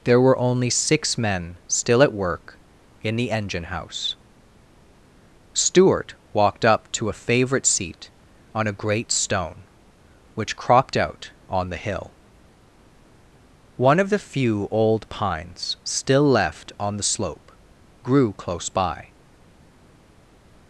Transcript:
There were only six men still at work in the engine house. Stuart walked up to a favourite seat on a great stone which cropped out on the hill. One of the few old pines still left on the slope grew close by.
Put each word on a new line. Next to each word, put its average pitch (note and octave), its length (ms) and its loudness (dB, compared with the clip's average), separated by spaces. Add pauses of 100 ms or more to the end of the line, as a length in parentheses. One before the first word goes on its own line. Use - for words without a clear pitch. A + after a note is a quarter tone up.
There B2 180 4
were C3 160 6
only B2 340 0
six - 460 0
men F#2 500 -4
still - 340 2
at D3 120 4
work F#2 460 -6 (420)
in A2 160 -4
the A#2+ 120 -2
engine G2+ 360 -4
house. - 500 -8 (1400)
Stuart - 640 2 (180)
walked G#2 320 2
up A2 280 2
to A2 160 -4
a - 140 -10
favourite B2+ 440 0
seat - 420 -4 (440)
on A2 140 -2
a G#2 60 -4
great G#2+ 380 -4
stone F2+ 540 -4 (680)
which - 220 -6
cropped - 420 2
out - 340 -4 (160)
on F#2 220 -4
the E2+ 80 -8
hill. - 380 -8 (1600)
One C3+ 240 4
of G3 100 2
the G#3 100 0
few A2+ 520 0
old A2 380 2
pines F2 760 -6
still C#3+ 440 2
left G#2+ 520 0
on G#2 180 -4
the G2 60 -6
slope - 480 -4 (500)
grew B2 320 2
close - 360 -8
by. F2 420 -4 (1600)